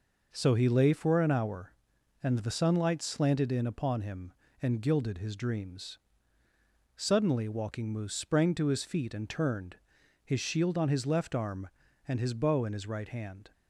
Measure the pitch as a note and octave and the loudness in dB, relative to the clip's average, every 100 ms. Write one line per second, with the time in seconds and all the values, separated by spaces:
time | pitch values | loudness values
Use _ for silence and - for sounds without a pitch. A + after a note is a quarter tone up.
0 | _ _ _ - C#3+ A2+ B2 B2 C#3 D#3 | _ _ _ 0 2 4 4 6 4 4
1 | D#3+ E3 D#3+ C3+ G#2+ F#2+ F#2 _ _ _ | 2 2 4 2 -2 -6 -12 _ _ _
2 | _ _ C#3 B2 A2 - E3 F3 E3 E3 | _ _ -2 0 -2 0 2 4 2 0
3 | - - C#3+ C#3 C3 B2+ A#2+ - C#3 A#2+ | -4 0 2 4 2 0 -2 -2 -2 -2
4 | G#2 F#2+ F2+ _ _ _ C3 A#2 A#2+ D#3 | -4 -8 -12 _ _ _ -2 0 2 0
5 | A#2 F2+ G#2+ G2+ A#2+ A2 F#2+ F2 - - | 0 -4 -6 -4 -4 -4 -6 -12 -14 -16
6 | _ _ _ _ _ _ _ _ _ - | _ _ _ _ _ _ _ _ _ -8
7 | - G3+ G#3 B2 G#2+ A2 G#2+ - A2 G#2+ | 2 4 4 0 0 -4 -6 -6 -4 -4
8 | G#2 - - D#3 E3+ E3 D3 C3+ - F3 | -6 -8 2 4 4 2 0 0 -2 -4
9 | A#2 G#2 G#2+ - D#3 G#2+ F#2 - _ _ | -4 -6 -6 -2 -2 -2 -8 -16 _ _
10 | _ _ _ C3 - D#3+ F3 E3+ D#3 C#3+ | _ _ _ -2 0 0 0 2 2 0
11 | B2+ D#3+ - B2+ G#2+ F#2+ F#2+ _ _ _ | 2 0 0 -4 -4 -6 -10 _ _ _
12 | - B2 B2 A#2 D3+ D3 A2+ G#2 G2 A2 | -6 -2 -2 0 2 2 0 -4 -6 -8
13 | G#2+ A#2+ G#2 F#2+ G#2+ _ | -8 -10 -10 -12 -20 _